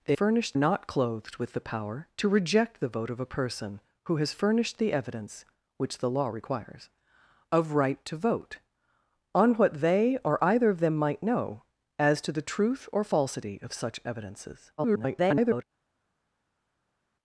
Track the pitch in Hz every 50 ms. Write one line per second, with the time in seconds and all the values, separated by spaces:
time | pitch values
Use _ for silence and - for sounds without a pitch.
0 | _ - 143 - 202 214 226 233 226 - - 139 143 156 196 - - - - 143
1 | 127 117 113 110 - - - - 120 - - 123 - - 120 110 107 104 110 135
2 | 165 _ _ - - 202 196 214 180 151 185 220 233 226 - _ 147 123 110 113
3 | 113 120 120 113 131 - - 147 131 120 - - 113 101 101 101 _ _ _ _
4 | _ - 170 147 151 143 - - - 208 214 233 226 - - - 226 214 151 139
5 | 120 - 117 113 104 - - - - _ _ _ _ _ _ _ 131 131 - -
6 | - 123 127 139 143 120 110 113 - - 135 117 - - - - - _ _ _
7 | _ _ _ _ _ _ _ _ _ _ 160 165 165 156 151 147 139 131 139 -
8 | _ - 165 156 185 233 190 98 73 _ - - _ _ _ _ _ _ _ _
9 | _ _ _ _ _ _ _ 175 214 240 233 220 208 - - 143 147 165 180 202
10 | 220 247 269 - - 151 147 - 156 175 214 240 240 214 196 165 165 160 156 151
11 | 151 147 143 - - 214 247 165 110 104 107 110 _ _ _ _ _ _ _ -
12 | 147 147 151 147 - - 147 156 147 - - - 202 226 262 - - - - 202
13 | 214 - - 156 135 131 - 127 110 104 101 - - 120 - - - 117 - -
14 | _ 123 113 113 107 98 101 - - - - - - - _ - 151 240 208 147
15 | 117 135 131 - 175 190 175 147 240 233 - 123 - _ _ _ _ _ _ _
16 | _ _ _ _ _ _ _ _ _ _ _ _ _ _ _ _ _ _ _ _
17 | _ _ _ _